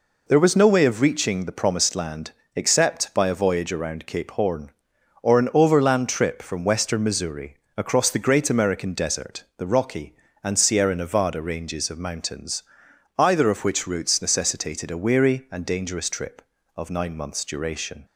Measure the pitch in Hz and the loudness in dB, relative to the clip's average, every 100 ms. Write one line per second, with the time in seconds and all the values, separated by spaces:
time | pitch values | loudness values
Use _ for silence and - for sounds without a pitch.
0 | _ _ _ 147 180 190 214 190 139 107 | _ _ _ 4 6 6 6 8 4 4
1 | 147 - - 95 87 - 101 90 - 92 | 2 2 -2 -2 -4 0 0 2 -2 -2
2 | 80 78 80 _ _ - - - 160 - | -6 -8 -12 _ _ -4 0 2 2 -2
3 | - - 95 87 95 87 85 85 80 80 | -4 0 0 2 2 2 -2 -4 -6 -8
4 | - 87 - - 101 82 73 _ _ _ | -6 -6 -6 -2 -2 -2 -10 _ _ _
5 | _ _ 117 120 123 151 160 151 135 127 | _ _ 4 4 4 4 6 6 4 2
6 | 123 - 101 - - 92 90 110 - 113 | 0 0 -2 -2 -10 -2 0 0 0 0
7 | 110 101 87 73 71 _ _ - - 127 | 0 -2 -4 -8 -12 _ _ -8 0 0
8 | - 123 131 139 147 120 101 92 95 85 | 2 -2 2 2 2 0 2 0 -4 -4
9 | 80 73 - - _ - 90 127 127 82 | -2 -4 -8 -16 _ -10 0 0 0 -10
10 | 76 _ _ _ 101 101 - 104 98 87 | -12 _ _ _ -4 0 2 2 2 0
11 | 85 107 92 80 82 82 82 80 - 80 | 0 0 0 -4 -6 -6 -6 -8 -8 -8
12 | 90 82 - 69 71 - _ _ _ _ | -8 -8 -10 -10 -10 -10 _ _ _ _
13 | _ - 160 175 117 101 101 - - 85 | _ 0 2 4 2 2 0 -2 -4 -6
14 | - - 87 - 87 - 78 80 78 85 | -2 -2 -2 -2 -2 -4 -8 -8 -8 -4
15 | 107 131 135 131 _ 90 87 92 90 87 | 0 4 2 0 _ -10 -4 -4 -4 -6
16 | - - - - _ _ _ - 82 87 | -6 -8 -10 -12 _ _ _ -12 -6 -4
17 | 87 80 73 - - 73 80 78 - - | -4 -6 -8 -8 -8 -6 -6 -6 -10 -12
18 | 73 | -20